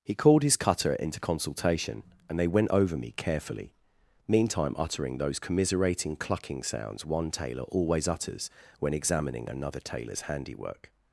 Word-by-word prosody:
He 100 - -4
called 150 +4 +9
his 145 -2 +7
cutter - - +2
into 80 - -4
consultation 85 -2 -1 0.2
and 80 +1 -4
they 85 - +3
went 105 +5 +3
over 95 -4 +4
me - - -7
carefully, - - -4 0.5
meantime 110 +1 +3
uttering 65 0 -3
those 70 0 -2
commiserating 90 -3 +1
clucking 70 -3 -5
sounds - - -5
one 80 +1 -2
tailor 65 -3 -4
always 85 -4 +1
utters - - -3 0.3
when 75 0 -1
examining 75 -3 -1
another 70 +1 -6
tailor's - - -6
handiwork. 70 -3 -8
80 Hz, 145 wpm, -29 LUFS, 70-95 Hz, 0.5 s, called